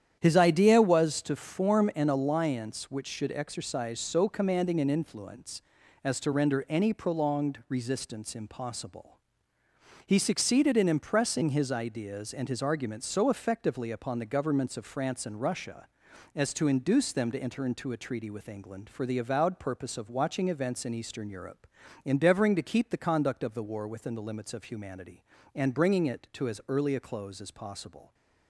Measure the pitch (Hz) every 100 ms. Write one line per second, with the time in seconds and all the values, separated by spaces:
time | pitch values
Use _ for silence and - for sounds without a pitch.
0 | _ _ 170 165 175 165 208 226 208 165
1 | 160 - - 143 - - 190 214 208 -
2 | 147 135 139 160 160 123 110 - - 135
3 | - - 139 135 147 - - 139 117 117
4 | - 165 202 - 190 180 180 170 139 151
5 | 160 107 95 95 - - _ _ - _
6 | 139 127 151 143 147 135 - 156 214 214
7 | 180 160 147 143 143 131 - 127 120 131
8 | - 110 107 117 104 - 123 110 - 90
9 | - _ _ _ _ _ _ _ - -
10 | - 196 - 190 - 247 294 233 185 156
11 | - 214 233 - 160 139 131 120 117 113
12 | 101 101 107 - 127 120 135 160 117 107
13 | - 185 254 - - 226 - 127 117 110
14 | - 120 110 139 151 143 127 - - -
15 | 131 123 120 104 143 185 - - - _
16 | _ - - - 139 - 151 131 127 262
17 | - - 117 127 127 - 131 120 131 113
18 | - 120 107 101 - 101 95 95 107 -
19 | 127 127 120 135 170 180 - 123 131 -
20 | 104 123 156 - 185 151 127 120 123 117
21 | 110 - 104 92 87 - - _ - -
22 | - 135 165 185 214 180 - 220 - 151
23 | - 160 139 123 123 113 104 107 107 110
24 | 139 113 107 107 104 113 - 110 101 92
25 | 90 90 _ - - - 135 123 175 190
26 | 151 - - - 127 104 - 139 143 131
27 | - 113 98 95 101 - 104 98 98 76
28 | - _ _ _